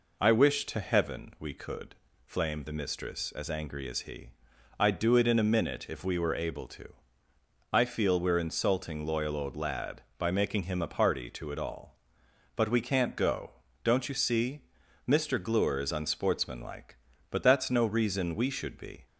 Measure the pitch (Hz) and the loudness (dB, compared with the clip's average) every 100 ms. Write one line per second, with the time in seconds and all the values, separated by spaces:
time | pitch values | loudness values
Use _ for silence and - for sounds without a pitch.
0 | _ _ 104 113 143 143 - 107 - 110 | _ _ 4 6 6 4 -4 -6 2 2
1 | 82 62 57 - 76 69 - 65 50 - | 2 -8 -12 -10 -10 -8 -8 -8 -10 -18
2 | _ _ _ 90 80 76 73 76 71 - | _ _ _ -2 -2 -2 -4 -6 -6 -6
3 | 55 - - - 76 78 76 69 67 62 | -8 -8 -8 -6 -4 -4 -4 -6 -6 -6
4 | - 58 58 _ _ _ - - 104 90 | -8 -12 -14 _ _ _ -20 2 2 4
5 | 113 123 117 117 107 110 80 62 - 80 | 4 6 6 4 4 4 2 -4 -8 -6
6 | 92 87 85 65 82 73 65 - - - | -2 0 0 0 -2 -4 -10 -12 -16 -18
7 | _ _ _ _ _ _ _ 113 123 - | _ _ _ _ _ _ _ 0 0 2
8 | 101 90 90 87 82 - 107 95 - 76 | 2 4 2 2 0 -2 0 0 -2 -6
9 | 76 78 76 76 71 69 76 64 50 - | -2 -2 0 -2 -4 -4 -4 -4 -6 -10
10 | _ _ 87 95 101 107 85 90 82 - | _ _ 0 0 0 -2 -2 -2 -2 2
11 | 104 67 60 - 76 73 67 - - _ | 2 2 -6 -8 -6 -4 -6 -8 -16 _
12 | _ _ _ _ _ - 107 120 - 135 | _ _ _ _ _ -2 2 0 2 0
13 | 120 - 90 52 - - _ _ 113 123 | 2 2 2 2 -6 -18 _ _ 2 2
14 | - 135 - 117 120 143 _ _ _ _ | 0 -4 0 2 0 -4 _ _ _ _
15 | - 151 - 120 90 113 80 69 69 80 | 2 2 2 -2 2 2 2 0 -2 -4
16 | 76 - 98 90 - 62 53 50 - - | -4 -2 0 0 -4 -6 -10 -12 -18 -20
17 | _ _ _ 98 127 135 - 123 113 110 | _ _ _ 2 4 4 2 2 2 2
18 | 110 95 87 80 131 - 71 - 53 50 | 0 0 -2 0 -2 -2 -8 -8 -14 -14
19 | - | -20